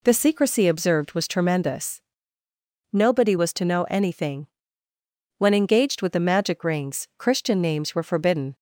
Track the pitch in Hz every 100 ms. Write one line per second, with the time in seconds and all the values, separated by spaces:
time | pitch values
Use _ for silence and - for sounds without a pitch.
0 | - 233 294 311 277 - 180 165 175 160
1 | 147 170 - 185 175 180 160 135 - -
2 | _ _ _ _ _ _ _ _ _ 202
3 | 220 247 220 180 170 - 175 175 - 196
4 | 190 - 151 139 147 _ _ _ _ _
5 | _ _ _ _ 202 202 196 220 277 -
6 | 185 175 175 185 202 170 165 156 139 -
7 | - _ - 262 - 196 170 151 151 -
8 | 160 170 175 165 135 135